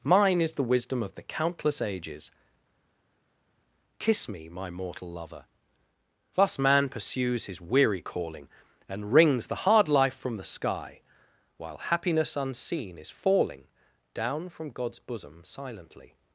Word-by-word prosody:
Mine 185 -1 +5
is 160 -1 +1
the 140 - -1
wisdom 125 0 +1
of 100 - -8
the - - -13
countless 155 -2 -1
ages. 95 -5 -6 1.7
Kiss 220 -9 +3
me, 80 -6 -10
my 90 +2 -8
mortal 90 0 -8
lover." 85 -2 -11 0.9
"Thus 195 -6 +3
man 140 0 +5
pursues 125 +1 -2
his 90 -3 -10
weary 105 -1 +3
calling, 80 -5 -7 0.4
And 105 +2 -7
wrings 145 -5 +7
the - - -4
hard 210 -3 +7
life 135 -3 +4
from 130 -4 -5
the 95 - -5
sky, - - -4 0.6
While - - -9
happiness 170 -2 +2
unseen 130 - -2
is 75 - -9
falling 130 - +1 0.5
Down 155 +5 -3
from 160 -3 -10
God's 125 -1 -6
bosom 85 - -11
silently." 110 -5 -10
125 Hz, 135 wpm, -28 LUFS, 95-155 Hz, 1.7 s, wrings